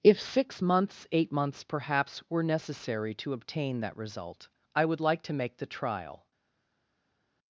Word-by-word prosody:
If 210 Hz, -1 st, +11 dB
six 260 Hz, -6 st, 0 dB
months, 185 Hz, +2 st, +3 dB
eight 165 Hz, -1 st, +4 dB
months, 145 Hz, -1 st, -1 dB
perhaps, 140 Hz, -2 st, 0 dB
were 165 Hz, 0 st, +2 dB
necessary 140 Hz, -9 st, -1 dB
to 140 Hz, +7 st, -4 dB
obtain 130 Hz, 0 st, -3 dB
that 105 Hz, -1 st, -5 dB
result, 105 Hz, -5 st, -9 dB, 0.3 s
I 150 Hz, +1 st, +6 dB
would 160 Hz, 0 st, 0 dB
like 160 Hz, +1 st, +4 dB
to 160 Hz, -, -5 dB
make 125 Hz, -4 st, -2 dB
the -, -, -5 dB
trial!" -, -, -5 dB
150 Hz, 150 wpm, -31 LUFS, 125-165 Hz, 0.3 s, If